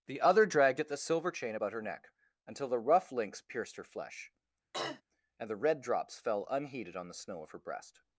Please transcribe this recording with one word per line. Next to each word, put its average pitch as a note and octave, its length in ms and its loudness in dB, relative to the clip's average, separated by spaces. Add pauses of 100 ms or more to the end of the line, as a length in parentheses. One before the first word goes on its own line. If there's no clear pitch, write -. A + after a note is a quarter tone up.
The C3+ 140 -4
other F#3 240 8
dragged C#3 340 6
at D3+ 80 -2
the - 100 -4
silver D#3+ 340 0
chain A2+ 240 -6
about G#2+ 200 -2
her A2+ 100 -6
neck F#2+ 300 -8 (340)
until A#2+ 220 -6
the B2 100 2
rough D3+ 320 4
links A2 300 -4
pierced - 360 -8
her G2 80 -12
flesh, - 480 -12 (1040)
and A2 120 -10
the G#2+ 60 -2
red C#3+ 240 0
drops A#2+ 400 -2
fell G#2 300 -2
unheeded B2+ 460 -6
on F2+ 120 -8
the E2+ 60 -14
snow F2+ 280 -10
of D#2 100 -14
her F2 80 -16
breast. - 420 -12 (160)